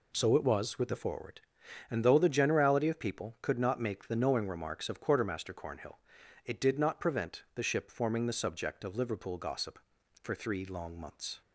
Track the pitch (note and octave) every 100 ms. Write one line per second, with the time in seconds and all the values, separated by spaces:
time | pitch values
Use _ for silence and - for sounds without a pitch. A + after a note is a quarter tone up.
0 | _ - A2+ C#3 C#3 G#2 A2+ - B2+ -
1 | G2 D#2 - - _ _ - - - A#2
2 | A#2 D3 F3 C3+ C#3+ D#3 C#3+ C#3+ D#3 D#3+
3 | G#2 - G#2+ - - B2 B2 B2+ A2 F#2+
4 | - A2+ C3 B2+ G2+ E2+ D#2+ D#2 - G#2
5 | - C#3 G#2 D#2+ - - D#2 C#2+ - -
6 | _ - - - - A#2 C3 C3+ D3+ -
7 | F3 C3 E2 - - - A#2+ G#2+ - -
8 | A#2 A#2 A#2+ A#2 F#2+ E2 E2 - G2 G2+
9 | B2 G#2+ G2 F2 D#2+ C2+ - - _ _
10 | _ - - G2+ A#2 G2 F#2 F#2 E2+ E2+
11 | D2+ _ - - _